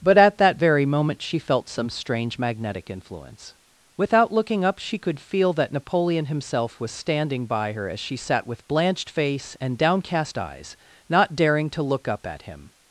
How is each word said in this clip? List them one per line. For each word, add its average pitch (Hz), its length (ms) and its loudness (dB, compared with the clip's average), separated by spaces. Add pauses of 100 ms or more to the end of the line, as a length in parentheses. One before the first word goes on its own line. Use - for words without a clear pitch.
But 190 160 8
at 202 220 8
that 185 180 6
very 147 280 4
moment 147 360 0
she - 160 -4
felt 131 320 0
some 117 200 -4
strange 117 500 -4
magnetic 110 500 -4
influence; 92 640 -14 (420)
without 226 340 4
looking 214 340 0
up 190 140 0
she - 180 -6
could 160 220 -4
feel 185 340 0
that 147 180 0
Napoleon 170 540 0
himself 135 540 -4
was 113 120 -6
standing 147 540 -4
by 107 280 -2
her 104 140 -6
as 92 120 -6
she - 180 -8
sat - 300 -2
with 117 200 -10
blanched 170 420 0
face 143 520 -4
and 127 160 -4
downcast 165 600 0
eyes, 73 380 -10 (320)
not 170 280 2
daring 151 360 2
to 160 120 -4
look 135 240 -2
up 107 180 -4
at 78 180 -10
him. 71 280 -16 (180)